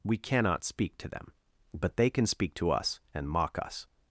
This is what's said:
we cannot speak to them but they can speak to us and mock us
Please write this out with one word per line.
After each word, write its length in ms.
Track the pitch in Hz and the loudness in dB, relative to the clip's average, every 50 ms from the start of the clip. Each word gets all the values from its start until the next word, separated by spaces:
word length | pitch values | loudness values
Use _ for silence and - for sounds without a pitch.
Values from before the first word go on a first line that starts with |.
| - | 0
we 140 | 107 113 | 0 -2
cannot 460 | 107 - - 135 127 110 95 87 - - | -2 0 0 2 2 4 4 2 0 -2
speak 340 | - - - 107 82 - - | -8 -2 -2 -2 -2 -2 -10
to 100 | - - | -12 -10
them 240 | - - - - - _ _ _ _ _ _ _ - | -10 -10 -12 -14 -20 _ _ _ _ _ _ _ -6
but 200 | 82 95 90 - | -2 -2 -2 2
they 140 | - 117 127 | 4 2 4
can 160 | - 135 113 | 4 2 2
speak 300 | 101 - _ 98 80 - | 2 2 _ -2 -2 0
to 160 | - 87 85 | 0 2 2
us 300 | 71 53 - - - - _ _ - | 2 2 0 -2 -6 -6 _ _ -6
and 160 | 76 71 71 | -6 -4 0
mock 300 | 78 85 80 - - - | 0 0 0 0 -2 -6
us 240 | - - - - - _ _ _ _ _ | -6 -6 -10 -14 -14 _ _ _ _ _